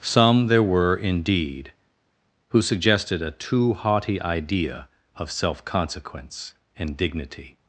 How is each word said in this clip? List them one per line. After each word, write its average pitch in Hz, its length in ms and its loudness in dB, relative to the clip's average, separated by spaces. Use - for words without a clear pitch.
Some 120 440 4
there 113 160 6
were, 90 320 4
indeed, 85 760 -2
who 113 120 4
suggested 98 600 0
a 80 80 -4
too 120 440 0
haughty 104 460 0
idea 80 680 -4
of 82 160 -8
self - 340 -4
consequence - 880 -8
and 73 200 -6
dignity. 73 720 -6